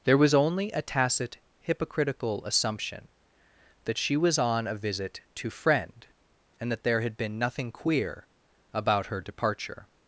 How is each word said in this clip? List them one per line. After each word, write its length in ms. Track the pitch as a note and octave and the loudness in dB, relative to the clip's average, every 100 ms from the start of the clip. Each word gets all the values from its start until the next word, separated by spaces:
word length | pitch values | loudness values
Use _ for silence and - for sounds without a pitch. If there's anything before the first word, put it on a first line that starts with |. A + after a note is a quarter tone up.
There 140 | - C#3 | 6 6
was 160 | D3 | 8
only 380 | C#3+ D3+ F3+ G#3 | 6 4 0 -4
a 100 | - | -6
tacit 560 | - C#3 B2+ - A#2+ - _ _ | -4 0 2 0 -4 -8 _ _
hypocritical 800 | - E3 - - C#3+ - A#2 G2+ | -4 -2 -2 -2 -2 -2 -2 -2
assumption 640 | - - A2+ G#2+ - - - _ _ _ _ _ - _ | 0 0 0 -4 -8 -10 -18 _ _ _ _ _ -20 _
that 120 | - A2+ | -6 -4
she 200 | - C#3+ | 0 2
was 220 | F3 D3+ | 2 2
on 260 | A#2+ A2+ | 2 0
a 100 | A2 | -2
visit 460 | G#2+ G#2 F#2+ F#2+ - _ | -4 -4 -4 -6 -10 _
to 140 | - A#2 | -8 -8
friend 580 | - E3 C#3 E2 - - _ _ _ _ _ | 0 2 2 0 -14 -20 _ _ _ _ _
and 120 | A#2+ | -6
that 120 | A#2 | -2
there 180 | A#2+ A#2 | 0 0
had 160 | A#2 A2 | 0 -4
been 200 | A2 G#2+ | -6 -2
nothing 340 | B2 - A#2+ | -2 -2 -8
queer 560 | - D#3+ D3+ F#2 - - _ _ _ _ | -4 0 0 0 -8 -18 _ _ _ _
about 340 | G#2+ G#2 G#2 G2 | -2 2 2 0
her 140 | G2 | -6
departure. 680 | - - A2 G2+ - - - _ | -8 -2 -2 -2 -10 -12 -16 _